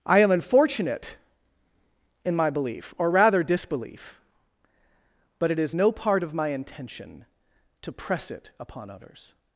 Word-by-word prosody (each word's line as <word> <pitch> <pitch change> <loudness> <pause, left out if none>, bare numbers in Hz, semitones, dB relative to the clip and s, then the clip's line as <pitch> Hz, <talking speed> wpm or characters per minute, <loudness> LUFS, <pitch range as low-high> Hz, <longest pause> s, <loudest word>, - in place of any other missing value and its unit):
I 185 +3 +6
am 210 -2 +6
unfortunate 265 - +1 1.1
in 180 -1 -1
my 160 -2 +2
belief, 140 -5 -6
or 170 -1 0
rather 190 0 +5
disbelief; 165 -8 -5 1.2
but 165 -1 0
it 160 - -2
is 160 +1 -3
no 200 +6 +3
part 200 -4 -1
of 160 -2 -10
my 155 -2 -2
intention 135 -3 -11 0.6
to - - -11
press - - -6
it - - -14
upon - - -15
others. - - -20
170 Hz, 140 wpm, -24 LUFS, 155-195 Hz, 1.2 s, I